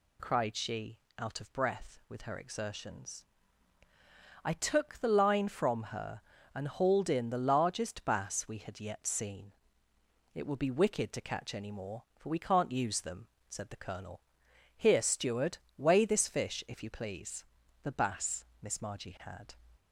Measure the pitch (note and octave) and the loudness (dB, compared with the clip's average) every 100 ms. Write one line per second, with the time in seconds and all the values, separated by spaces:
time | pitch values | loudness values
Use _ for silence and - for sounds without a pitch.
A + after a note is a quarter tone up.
0 | _ _ - B2 A2 - - A2+ A2 A2+ | _ _ 0 2 2 -4 -4 -4 -6 -14
1 | _ - A2+ - A2 - B2+ F#2+ - - | _ -10 -8 -8 -10 -2 -2 -2 -12 -18
2 | _ A2+ - F#2 F#2 - G#2+ G#2 G#2 - | _ -12 -8 -8 -8 -6 -6 -6 -12 -12
3 | - - _ _ _ _ _ _ _ _ | -14 -14 _ _ _ _ _ _ _ _
4 | - - - - - E3 - D4+ D4 - | -20 -20 -20 -8 -4 -2 2 2 2 -2
5 | A#3 G#3 G3+ G#3 G3+ - C3+ A#2 A2 G#2 | 4 6 8 6 2 2 2 2 -2 -6
6 | G#2 A2 _ - - C3+ C#3+ - F#3 G3 | -6 -10 _ -20 -12 -6 -6 2 4 6
7 | F#3 C3 A#2 B2 C3 C#3 F3 F3+ A3+ - | 4 2 2 0 4 6 4 0 -6 -4
8 | - G#2+ F#2+ - - A2 - G2+ G#2+ G#2+ | 0 0 0 -6 -6 -10 -10 -10 -8 -6
9 | - - G#2 G2 G2+ _ _ _ _ _ | -4 -4 -4 -8 -16 _ _ _ _ _
10 | _ _ _ D#3 C#3+ C#3 C3+ B2+ G#3 - | _ _ _ -10 -6 -2 0 4 4 4
11 | A2+ - - G#2+ - G#2+ G#2 G#2 F#2+ A2+ | -4 -4 -6 -6 -4 -8 -8 -8 -8 -10
12 | _ _ - E3 - F#3 F3 B2+ A#2 G2 | _ _ -6 -6 4 4 4 0 0 -2
13 | - F2+ A2 _ _ - G2+ - - F#2 | -4 -10 -16 _ _ -10 -10 -10 -8 -8
14 | F2+ F2 _ _ _ _ _ _ A3 C#3+ | -10 -14 _ _ _ _ _ _ 6 6
15 | - - B2 A#2 D#3 - _ - C#3+ F#3+ | 4 0 0 2 0 -2 _ 2 6 6
16 | A3 G#3 - D3 F#2+ - - A2 A2 - | 6 2 2 0 -2 -4 -8 -10 -10 -8
17 | A2 F#2 - - - _ _ _ D3 C3+ | -8 -8 -10 -12 -14 _ _ _ -6 0
18 | G2+ - - - - - G#2+ - G#2+ G2+ | 0 0 -6 -6 -10 -14 -8 -6 -6 -6
19 | - F2 - F#2 G#2+ - - - _ | -10 -12 -14 -14 -14 -20 -20 -20 _